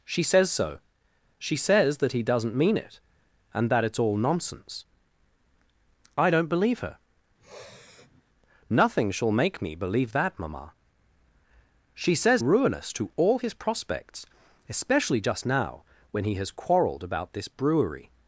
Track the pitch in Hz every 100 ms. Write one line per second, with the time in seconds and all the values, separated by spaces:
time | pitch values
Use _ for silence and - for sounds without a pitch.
0 | - - 160 185 185 - 85 71 _ _
1 | _ _ _ _ - 156 - 208 143 147
2 | 127 123 113 120 113 120 175 202 - -
3 | _ _ _ _ _ 107 113 120 110 -
4 | 113 104 123 170 - - - - - _
5 | _ _ _ _ _ _ _ _ _ _
6 | _ - 175 160 165 170 214 240 82 -
7 | _ _ _ _ - - - - - -
8 | _ _ _ _ _ _ _ 113 226 -
9 | 104 - 117 107 175 - 90 85 92 117
10 | 123 135 180 - 80 73 76 _ _ _
11 | _ _ _ _ _ _ _ _ _ -
12 | - 165 220 247 120 214 262 78 - -
13 | 107 - 180 247 233 - - 226 - -
14 | - - - _ _ _ - - - 277
15 | - 120 110 - 120 135 82 62 _ _
16 | _ 104 101 95 98 - - 180 117 69
17 | 90 90 87 101 - - 139 160 98 67
18 | - _